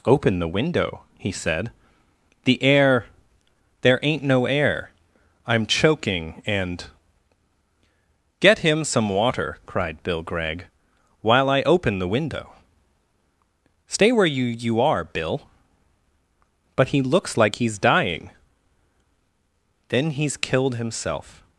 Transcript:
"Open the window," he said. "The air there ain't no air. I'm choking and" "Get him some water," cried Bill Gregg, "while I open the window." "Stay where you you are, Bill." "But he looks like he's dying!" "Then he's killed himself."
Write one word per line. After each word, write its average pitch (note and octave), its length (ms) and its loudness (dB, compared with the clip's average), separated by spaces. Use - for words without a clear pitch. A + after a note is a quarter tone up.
"Open A#2 340 2
the E2+ 80 -2
window," G#2 560 -4
he G#2 140 -6
said. F2+ 400 -6
"The B2+ 180 2
air C3+ 420 4
there B2+ 200 4
ain't D3 220 -2
no C3 240 2
air. B2+ 440 -2
I'm A2+ 220 0
choking F#2 800 -2
and" F#2 380 -4
"Get G3+ 200 6
him D#3 240 2
some A2 260 0
water," G2 560 -2
cried E2 360 -6
Bill E2 200 -4
Gregg, E2 440 -6
"while B2+ 300 2
I C#3 120 2
open C#3 360 0
the F#2 160 -4
window." C3 400 -6
"Stay G#3 240 2
where G3+ 180 4
you C3 140 -2
you A#2 360 0
are, A#2+ 240 0
Bill." E2+ 440 -6
"But C3 120 2
he C#3 140 0
looks C3 340 -2
like G#2+ 200 2
he's A2 220 -2
dying!" A2+ 520 0
"Then D3 220 0
he's C#3 260 -4
killed C3 380 0
himself." - 680 -8